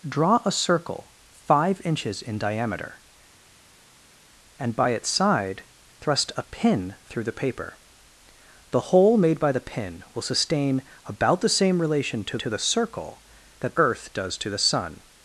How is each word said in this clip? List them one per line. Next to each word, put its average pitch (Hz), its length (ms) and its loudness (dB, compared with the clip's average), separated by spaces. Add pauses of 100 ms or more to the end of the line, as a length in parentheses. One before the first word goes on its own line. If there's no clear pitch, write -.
Draw 165 360 2
a 196 80 0
circle - 600 -2 (180)
five 165 560 2
inches 147 380 -2
in 107 160 -6
diameter, 107 600 -4 (1600)
and 120 180 -4
by 123 140 2
its 113 180 -4
side 117 540 0 (400)
thrust - 340 0
a 123 60 -4
pin 113 560 0 (140)
through 113 160 -6
the 113 140 -6
paper. 101 380 -6 (920)
The 123 200 2
hole 202 260 8
made 160 200 4
by 147 140 0
the 127 80 0
pin 87 540 -10
will 113 80 -6
sustain 135 600 0 (240)
about 117 360 0
the 220 80 2
same 185 320 2
relation 143 420 -2
to - 140 -6
to 120 140 -6
the 107 100 -2
circle - 640 -4 (380)
that 123 160 -4
earth 131 380 0
does 95 240 -6
to - 100 -8
the 101 100 -4
sun. 87 440 -2 (220)